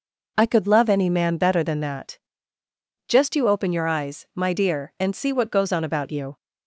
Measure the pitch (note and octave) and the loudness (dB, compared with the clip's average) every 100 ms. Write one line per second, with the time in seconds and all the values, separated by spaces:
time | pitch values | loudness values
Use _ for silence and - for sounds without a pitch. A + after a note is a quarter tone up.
0 | _ _ _ - A3+ A3 F#3 G#3+ A3 G3 | _ _ _ 0 2 2 4 4 4 2
1 | F3+ F3 E3+ E3 F3+ F3+ D#3+ D3+ D3 C#3 | 2 0 0 2 2 2 0 -2 -4 -8
2 | - - _ _ _ _ _ _ _ _ | -12 -20 _ _ _ _ _ _ _ _
3 | - B3 C#4+ D4 A#3 G3+ F#3 E3+ E3 D#3 | 2 2 2 0 0 0 0 0 -2 -2
4 | C#3+ C#3+ - - F#3 F3+ G3 D3 C#3+ _ | -4 -10 -14 -4 -2 0 0 -2 -6 _
5 | F#3+ G3 C#4 C4 A3 G3 G3 E3+ D#3+ D#3 | -4 -2 -2 -2 0 0 0 -2 -2 -4
6 | C#3 D3 C3+ C#3+ _ _ | -4 -6 -8 -12 _ _